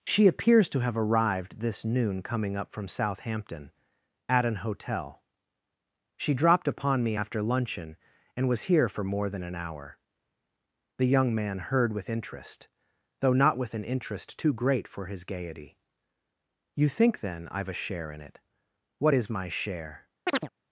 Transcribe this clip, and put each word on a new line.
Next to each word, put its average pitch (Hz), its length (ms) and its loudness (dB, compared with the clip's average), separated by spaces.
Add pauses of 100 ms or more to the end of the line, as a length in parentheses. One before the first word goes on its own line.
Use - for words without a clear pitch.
"She 208 220 6
appears 226 420 6
to 139 100 0
have 120 180 0
arrived 107 640 2
this 113 260 -2
noon 110 360 0
coming 104 360 -2
up 101 140 -6
from 101 160 -6
Southampton; 101 840 -4 (560)
at 123 180 4
an 113 100 2
hotel. 98 680 -6 (960)
She - 160 0
dropped 170 340 4
upon 135 360 0
me 110 120 0
after 104 300 -2
luncheon 107 540 -2 (400)
and 127 120 0
was 123 140 0
here 151 260 4
for - 140 -4
more 101 260 0
than 95 140 -4
an 87 120 -6
hour." 78 440 -10 (1000)
The 127 100 2
young 131 280 4
man 104 240 -2
heard 120 340 0
with 104 160 -6
interest, - 600 -8 (520)
though 131 120 4
not 139 240 4
with 120 180 -6
an 107 100 -4
interest 113 540 -6
too 151 140 2
great 120 340 0
for 95 200 -10
his 90 180 -10
gaiety. 82 520 -10 (1000)
"You 147 140 2
think 233 320 2
then 85 300 -6
I've 95 180 -2
a 90 40 -4
share 85 380 -6
in 76 100 -12
it? 73 180 -18 (600)
What 147 160 4
IS 123 160 0
my 92 180 -4
share?" 82 580 -8 (680)